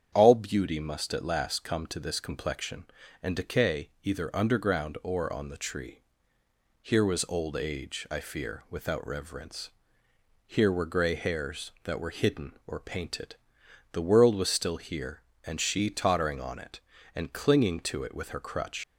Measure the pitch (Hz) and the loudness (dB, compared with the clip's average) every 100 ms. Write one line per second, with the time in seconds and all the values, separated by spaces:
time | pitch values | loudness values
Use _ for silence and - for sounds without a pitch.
0 | _ 101 110 117 101 101 90 78 78 73 | _ 10 10 10 4 0 0 -2 -4 -6
1 | - 71 - 82 64 - - 82 82 85 | -4 -4 -2 -2 -2 -6 -4 -6 -4 -8
2 | 73 - - 76 - - - - - - | -6 -6 -8 -6 -6 -6 -8 -10 -16 -20
3 | - - 87 87 - 131 110 76 - _ | -20 -8 -4 -4 0 2 2 0 -6 _
4 | 101 95 85 - 110 117 101 87 76 - | -4 -2 -2 0 2 2 2 0 -2 -8
5 | 90 90 82 - 71 69 - 73 64 - | -4 -2 -2 -4 -8 -8 -8 -8 -12 -16
6 | _ _ _ _ _ _ _ _ - 110 | _ _ _ _ _ _ _ _ 2 4
7 | 104 87 - 87 80 67 76 71 - - | 4 2 0 -2 -2 -2 -4 -4 -8 -12
8 | - 76 - - 58 - - 82 - 78 | -8 -8 -6 -8 -6 -10 -10 -8 -4 -4
9 | - 73 - - 82 - - _ _ _ | -4 -8 -8 -12 -12 -12 -14 _ _ _
10 | _ _ _ _ _ - 104 90 82 90 | _ _ _ _ _ 4 4 4 0 2
11 | 85 80 92 80 73 82 - _ - 78 | 2 2 -2 -2 -4 -8 -12 _ -8 -6
12 | 82 - 110 - 69 - - 87 - 95 | -6 0 0 0 -12 -14 -10 -10 -8 -8
13 | 85 - - - _ _ - - _ 90 | -8 -10 -12 -16 _ _ -20 -20 _ -4
14 | 82 110 120 101 92 - 90 82 - 82 | 6 8 8 6 0 0 -2 -4 -6 -6
15 | 65 - _ _ - 78 - - 107 - | -6 -12 _ _ -10 -4 -2 0 -2 0
16 | 98 87 78 69 64 64 - - _ - | 2 2 0 -4 -8 -10 -14 -18 _ -20
17 | - - 78 - - 143 107 82 - 71 | -12 -8 -8 -2 4 4 4 0 -4 -6
18 | 65 - 80 - - - - - - | -6 -10 -10 -10 -8 -6 -6 -8 -12